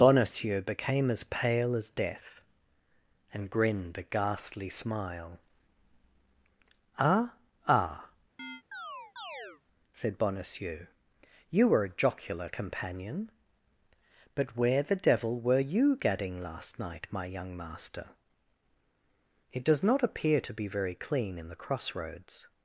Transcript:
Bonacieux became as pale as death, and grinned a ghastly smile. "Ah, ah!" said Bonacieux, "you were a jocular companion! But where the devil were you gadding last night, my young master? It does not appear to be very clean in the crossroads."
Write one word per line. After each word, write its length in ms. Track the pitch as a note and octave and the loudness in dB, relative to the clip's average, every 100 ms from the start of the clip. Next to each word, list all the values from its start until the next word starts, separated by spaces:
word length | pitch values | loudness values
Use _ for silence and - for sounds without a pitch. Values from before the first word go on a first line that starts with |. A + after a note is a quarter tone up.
Bonacieux 600 | B2 C3+ G#2 - A2 G2 | 10 8 4 0 -2 -2
became 500 | F#2 G#2 - C#3 C3 | -2 -4 -2 0 0
as 120 | A2 | -2
pale 500 | - - B2 A#2+ B2 | -4 -2 0 2 0
as 160 | A#2+ G#2+ | 0 -2
death, 500 | - F2+ E2+ - - _ _ _ _ _ _ _ _ _ | -2 -4 -4 -16 -20 _ _ _ _ _ _ _ _ _
and 200 | G#2 G2 | -10 -4
grinned 480 | A2 A2 G2+ F2+ F2 | 2 2 2 -4 -10
a 20 | |
ghastly 680 | F2+ G#2+ G2+ G2+ - G#2 F#2+ | -4 0 0 -2 -6 -8 -4
smile. 720 | - A2+ A2 F#2+ F2 E2 F2 _ _ _ _ _ _ _ _ _ _ _ _ _ _ _ - | -4 -2 -4 -4 -8 -12 -16 _ _ _ _ _ _ _ _ _ _ _ _ _ _ _ 0
"Ah, 380 | C#3 G3 A#3+ - _ _ - | 4 4 0 -8 _ _ 4
ah!" 420 | B2+ F2 D2+ - _ _ - - B3+ _ - - B4+ G4+ G4 G4 C#4+ G#3 D#3+ _ _ _ | 4 4 -6 -16 _ _ -16 -14 -14 _ -12 -12 -12 -14 -14 -12 -12 -14 -16 _ _ _
said 280 | - A2+ F#2+ | -6 -6 0
Bonacieux, 720 | G#2 F#2+ F2 - F#2+ D#2+ F2+ _ _ _ _ - _ | -2 -2 -8 -8 -8 -8 -14 _ _ _ _ -20 _
"you 160 | E3+ A#3+ | 2 6
were 180 | B2+ | 4
a 120 | G2 - | 2 0
jocular 540 | C3 - - F2 E2+ | 0 0 -10 -8 -6
companion! 840 | - G2+ - F#2 F#2 F#2+ D#3+ A3+ _ _ _ _ _ _ _ _ _ _ | -6 -6 -6 -6 -6 -6 -8 -8 _ _ _ _ _ _ _ _ _ _
But 220 | - C3 A#2 | -4 -2 2
where 240 | A#2+ C3+ | 4 4
the 140 | C#3+ F#3+ | 2 4
devil 440 | D#3+ A#2 A2+ A#2+ | 6 4 2 0
were 200 | A#2 C3 | 4 4
you 400 | C#3 F#3+ C#4+ C4+ | 4 4 4 4
gadding 440 | A2 F#2+ F#2+ F2+ | 2 0 -2 -4
last 380 | F2 E2 - - | -8 -8 -10 -6
night, 260 | F#2 E2+ - | -8 -8 -6
my 160 | G2+ F#2 | -6 -6
young 280 | F#2 F#2 | -8 -8
master? 580 | F2+ E2 E2 - - - - _ _ _ _ _ _ _ _ _ _ _ _ _ | -8 -10 -8 -8 -10 -12 -20 _ _ _ _ _ _ _ _ _ _ _ _ _
It 100 | C3 | 0
does 220 | C3 D3 | 4 4
not 180 | G3+ C4+ | 4 4
appear 380 | A#3 - D#3 D3 | 2 0 2 2
to 140 | - | 2
be 140 | A2 G2+ | -6 -4
very 260 | G#2 F#2 | 0 -2
clean 440 | F2+ - C#3 G#2 F2 | -4 -2 -2 0 -6
in 120 | E2 | -10
the 40 | |
crossroads." 960 | E2+ - C3 - F#2 D#2+ E2 - - - _ | -12 -4 -4 -2 -6 -8 -10 -14 -16 -16 _